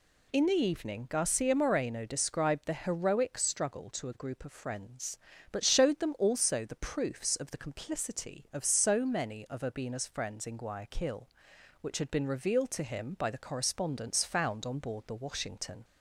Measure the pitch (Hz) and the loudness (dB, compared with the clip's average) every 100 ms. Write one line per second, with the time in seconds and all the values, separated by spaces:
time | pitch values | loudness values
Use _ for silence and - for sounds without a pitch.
0 | _ _ _ 269 320 381 214 165 107 104 | _ _ _ 4 6 6 4 2 -4 -6
1 | 127 156 170 - 254 262 285 175 123 117 | -2 0 2 2 4 4 4 4 2 -4
2 | 113 139 - 160 156 151 - 156 - 170 | -4 -2 0 2 2 2 0 -2 -2 2
3 | 190 208 254 - - - 147 - - - | 4 4 2 0 -2 0 -4 -4 -10 -8
4 | 127 123 135 131 143 - 139 104 98 127 | -8 -6 -6 -6 -10 -10 -8 -8 -10 -10
5 | - - - - - 208 - - 269 294 | -10 -10 -16 -20 -8 0 6 8 8 6
6 | 320 285 202 247 - 120 110 - - - | -2 4 4 4 2 2 -4 -8 -6 -2
7 | 180 - - - 143 - 156 - - 311 | -2 -2 -2 -2 -4 -6 -10 -10 -6 -4
8 | - - - - - - - - - 214 | -4 -6 -10 -14 -10 -2 2 4 4 4
9 | 262 220 117 107 - 127 131 139 123 127 | 2 0 -2 -6 -8 -4 -4 -2 -4 -4
10 | - - 110 107 117 117 117 101 101 - | -4 -2 -4 -4 -8 -6 -6 -6 -4 -2
11 | 165 104 - _ - - - _ 147 - | -2 -4 -12 _ -20 -20 -20 _ -6 -4
12 | 151 151 139 135 180 240 269 - 127 110 | -2 0 0 0 2 2 2 -4 -4 -6
13 | 113 185 120 117 - 131 - - 175 127 | -6 -2 -2 -2 -6 -4 -4 -2 -2 -2
14 | 113 - - 175 156 214 123 135 135 107 | -2 -2 0 0 0 -2 -4 -4 -4 -6
15 | - 113 139 - 101 95 - 92 - _ | -6 -8 -6 -6 -6 -8 -10 -10 -16 _